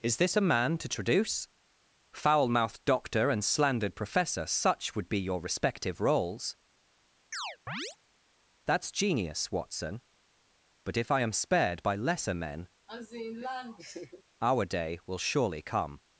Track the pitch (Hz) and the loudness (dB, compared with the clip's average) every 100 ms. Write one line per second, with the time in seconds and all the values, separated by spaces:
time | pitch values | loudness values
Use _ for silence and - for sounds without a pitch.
0 | 117 - 180 214 196 120 123 165 - - | 0 2 2 4 4 4 2 0 -4 -2
1 | 101 160 220 - - _ _ _ _ _ | 2 2 2 -4 -8 _ _ _ _ _
2 | _ - 147 151 127 120 113 - - 127 | _ -2 4 4 6 4 2 0 2 2
3 | - 110 127 113 - - 143 123 101 - | 2 2 2 2 0 2 2 2 -2 -2
4 | 104 185 175 - 80 - - - - 110 | -2 0 0 -2 -2 2 2 0 -2 -4
5 | 90 104 95 90 82 - 139 - 92 90 | -2 -2 0 -2 -2 0 0 0 -6 0
6 | 113 147 87 110 - - _ _ _ _ | 2 2 0 -4 -10 -10 _ _ _ _
7 | _ _ _ - 784 554 - 185 403 679 | _ _ _ -8 -8 -8 -8 -8 -8 -12
8 | _ _ _ _ _ _ - 160 - - | _ _ _ _ _ _ -2 0 -2 0
9 | 202 143 85 78 - 92 - - 80 107 | 2 2 0 -4 -2 -4 -4 -6 -6 -8
10 | _ _ _ _ _ _ _ _ - 104 | _ _ _ _ _ _ _ _ -4 -2
11 | 117 135 113 101 - 180 110 87 104 101 | 0 2 2 -2 2 2 2 0 -2 0
12 | 131 175 - 87 80 73 90 _ - 233 | -2 -2 -2 -2 -4 -6 -10 _ -16 -14
13 | 226 233 226 226 254 254 247 208 165 175 | -12 -10 -8 -8 -8 -8 -10 -14 -14 -12
14 | 170 - _ _ 117 131 95 90 82 85 | -14 -16 _ _ 2 2 2 0 -2 -6
15 | - 92 - 147 110 78 - 107 78 71 | -6 -4 0 2 0 -2 -2 -2 -2 -8
16 | _ | _